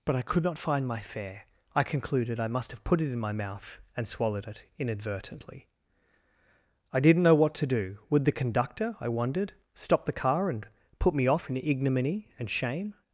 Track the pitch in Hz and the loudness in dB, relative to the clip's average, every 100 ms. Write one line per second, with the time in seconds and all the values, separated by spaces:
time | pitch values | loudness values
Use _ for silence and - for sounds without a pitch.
0 | - 131 - 175 170 160 - 143 131 113 | -2 -2 0 0 0 -2 -2 0 0 -4
1 | 104 110 98 98 - _ _ 147 139 143 | -8 -10 -10 -12 -20 _ _ -2 0 -2
2 | - 135 117 117 113 123 - - - 170 | 0 0 0 -2 0 -2 -4 -8 0 2
3 | 151 120 107 107 101 101 - - - - | 2 -2 -2 -2 -4 -8 -14 -18 -10 -6
4 | 113 - 113 104 107 107 - - 127 104 | -4 0 0 0 -6 -14 -18 -6 -4 -2
5 | 107 98 - - - - _ _ _ _ | -4 -6 -8 -14 -14 -18 _ _ _ _
6 | _ _ _ _ _ _ _ _ _ 131 | _ _ _ _ _ _ _ _ _ 2
7 | 147 165 175 156 151 - 135 120 95 107 | 4 6 8 8 6 2 0 0 -2 -8
8 | _ 147 139 - 127 113 120 - 220 214 | _ 2 2 0 0 0 -2 -4 -6 -4
9 | 120 117 120 156 196 - _ - - 170 | -4 -2 -2 -2 -6 -8 _ -16 2 2
10 | - - 131 156 196 113 - _ _ _ | 2 -2 0 0 -2 -4 -8 _ _ _
11 | 185 147 127 156 - 131 151 135 135 127 | 2 4 2 2 0 -4 0 0 2 2
12 | 131 208 - - 117 - 120 143 208 - | 0 -4 -8 -10 -6 -4 -2 -4 -8 -10
13 | _ | _